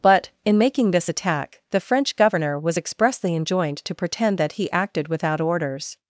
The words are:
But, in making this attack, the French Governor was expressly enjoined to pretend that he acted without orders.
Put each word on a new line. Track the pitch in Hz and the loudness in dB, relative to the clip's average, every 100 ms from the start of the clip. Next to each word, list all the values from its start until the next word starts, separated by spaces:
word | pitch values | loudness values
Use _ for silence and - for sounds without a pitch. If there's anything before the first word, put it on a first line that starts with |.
But, | 196 190 - _ | 6 4 2 _
in | 214 208 | 2 4
making | 247 269 220 | 4 2 2
this | 175 170 | 2 0
attack, | 160 185 151 139 - _ | -4 -2 -4 -6 -16 _
the | 190 | -4
French | - 254 277 - | 0 0 0 2
Governor | 214 175 151 147 | 2 2 -2 -2
was | 160 | -2
expressly | 170 - - 226 254 185 | -2 -6 0 0 0 -2
enjoined | 165 160 185 156 147 | -2 0 0 -2 -4
to | - | -10
pretend | 180 175 - 226 190 | -6 -6 -2 -2 0
that | 151 | -2
he | - 190 | -2 -4
acted | 175 196 - 151 | -2 -2 -4 -4
without | 160 160 156 | -2 -2 0
orders. | 165 170 143 135 - - _ | 0 -2 -4 -6 -12 -16 _